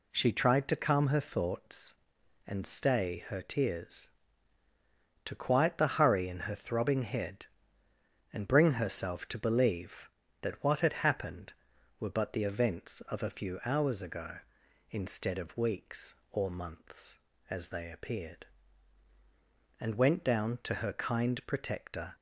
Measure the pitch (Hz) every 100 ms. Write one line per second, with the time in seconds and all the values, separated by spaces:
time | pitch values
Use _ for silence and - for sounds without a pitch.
0 | _ - 120 107 123 135 139 - - 143
1 | 143 147 - - 87 98 _ - - _
2 | _ _ _ _ - 101 95 - 139 123
3 | 92 87 - 98 - 143 127 85 95 -
4 | - _ _ _ _ _ _ _ _ _
5 | _ _ - - - 127 165 - 151 -
6 | 147 98 90 87 113 101 - 117 120 135
7 | 110 120 87 95 - _ _ _ _ _
8 | _ _ _ 117 98 135 165 117 104 -
9 | 92 90 - 107 113 117 123 87 92 -
10 | - _ _ _ 98 - 143 151 165 -
11 | 156 - 87 82 95 - _ _ _ _
12 | 107 110 107 113 101 101 120 104 - -
13 | - 117 104 - 98 90 117 147 143 101
14 | 90 85 82 - - _ _ _ _ 107
15 | 90 - 101 90 85 - 117 98 _ -
16 | - - _ - 95 87 87 80 - -
17 | - - _ _ - 95 85 87 85 82
18 | - 113 82 87 - _ _ _ _ _
19 | _ _ _ _ _ _ _ _ 113 107
20 | 131 180 - 110 110 120 - 101 107 -
21 | - 117 123 120 - 139 - 107 - 85
22 | 85 -